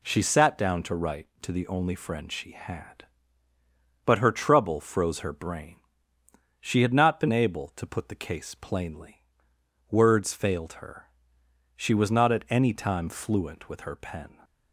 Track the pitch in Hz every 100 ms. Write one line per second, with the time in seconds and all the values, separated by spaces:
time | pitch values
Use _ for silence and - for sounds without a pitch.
0 | - 110 95 151 151 - 98 87 85 85
1 | 80 76 - _ - 90 87 92 90 90
2 | - 82 76 - - - - 85 - -
3 | - _ _ _ _ _ _ _ _ _
4 | - 110 120 110 - 147 95 76 - -
5 | 85 78 78 73 85 85 76 - _ _
6 | _ _ _ _ _ _ - 127 120 131
7 | 156 156 131 113 113 85 69 - - -
8 | - - - 82 - - - 95 85 76
9 | 82 _ _ _ _ _ _ _ _ 107
10 | 113 110 - - 101 87 80 - - -
11 | _ _ _ _ _ _ _ _ - 107
12 | 104 117 120 113 - 120 131 110 104 92
13 | 85 - - 107 78 78 - 78 - 71
14 | - 85 - - _ _ _